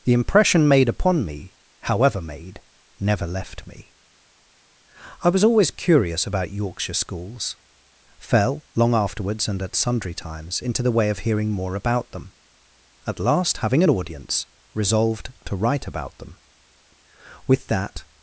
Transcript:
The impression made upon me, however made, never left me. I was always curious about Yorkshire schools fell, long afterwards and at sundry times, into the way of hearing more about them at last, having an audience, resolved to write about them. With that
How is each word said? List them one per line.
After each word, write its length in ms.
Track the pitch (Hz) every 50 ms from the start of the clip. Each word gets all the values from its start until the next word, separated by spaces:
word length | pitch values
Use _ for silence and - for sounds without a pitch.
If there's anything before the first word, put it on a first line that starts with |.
| _
The 100 | 127 123
impression 540 | 123 120 - - 208 208 - - 165 151
made 220 | 147 139 135 131 117
upon 360 | 107 - - 185 180 160 107
me, 300 | 78 73 73 95 95 _ _ _ _ _ _
however 400 | - - 110 101 127 139 107 98
made, 400 | 82 80 73 - 71 92 101 - _ _ _ _ _ _ _ -
never 280 | 98 101 104 95 95
left 400 | 85 90 95 95 - - - -
me. 280 | - - - - _ _ _ _ _ _ _ _ _ _ _ _ _ _ _ _ _ _ _ _ _ _ - - - - - -
I 60 | 175
was 140 | 175 190 190
always 280 | 226 233 220 185 -
curious 540 | - - - - 170 135 98 85 82 - -
about 260 | 107 98 98 92 -
Yorkshire 440 | 101 101 104 95 85 - - - 87
schools 640 | - - - 98 85 87 98 120 117 - - - _ _ _ _ _ _ _ _ _ _ _ -
fell, 460 | - - - - 113 101 117 143 151 _ _ _
long 180 | 113 117 120 120
afterwards 540 | 113 104 98 - - 92 95 110 107 -
and 160 | - 101 95 95
at 120 | 92 -
sundry 380 | - - 120 123 117 - 90 82
times, 480 | - - 80 80 80 80 85 - -
into 220 | - 123 113 - 120
the 80 | 123
way 180 | 113 117 107 104
of 100 | 104 -
hearing 300 | - 113 110 107 107 107
more 240 | 104 95 92 92 92
about 380 | 101 - 120 120 123 - _
them 220 | - 85 73 - _ _ _ _ _ _ _ _ _ _ _ _ _ _ _
at 120 | - 101 -
last, 380 | 92 113 143 175 180 - -
having 260 | - - 107 123 151
an 80 | 180 160
audience, 580 | 123 92 82 78 80 69 - - - - - _ _ _ _ _ _
resolved 580 | 107 104 98 110 110 113 113 113 110 - - - _ _
to 100 | - 104
write 320 | 90 101 117 143 139 -
about 320 | - 73 76 69 69 _ -
them. 200 | - - 82 _ _ _ _ _ _ _ _ _ _ _ _ _ _ _ _ _ - - - - -
With 200 | - 135 - -
that 380 | - 113 95 98 - _ - - - _ _